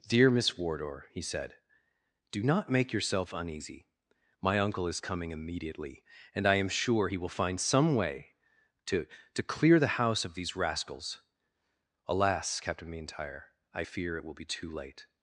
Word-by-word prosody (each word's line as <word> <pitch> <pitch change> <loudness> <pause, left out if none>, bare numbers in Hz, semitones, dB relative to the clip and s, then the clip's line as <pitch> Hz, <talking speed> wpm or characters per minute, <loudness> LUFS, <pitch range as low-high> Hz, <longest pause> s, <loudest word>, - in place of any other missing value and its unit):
"Dear 125 +3 +8
Miss 120 -4 +3
Wardour," 75 -5 -5
he - - -8
said, - - -5 0.7
"do 100 - -3
not 150 - +2
make 130 0 +3
yourself 95 -3 0
uneasy; 80 -4 -8 0.6
my 95 +2 +3
uncle 100 -3 0
is 85 - -2
coming 85 -4 -5
immediately, 80 0 -9 0.3
and 100 0 +1
I 100 - +8
am 95 -1 +2
sure 105 0 +2
he 95 - -2
will 90 0 -5
find 90 0 -2
some 140 +4 +5
way 100 -6 -3 0.5
to - - -1 0.3
to - - -1
clear 165 +2 +7
the 140 - +3
house 115 -2 +3
of 85 -3 -8
these 90 -2 -5
rascals." - - -3 0.8
"Alas! 95 +2 +1
Captain 80 - -6
M'Intyre, 80 -2 -10 0.3
I - - -3
fear 85 -2 -4
it 80 - -7
will 80 - -11
be - - -14
too 85 - -6
late." 70 -4 -11
95 Hz, 165 wpm, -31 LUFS, 85-110 Hz, 0.8 s, Dear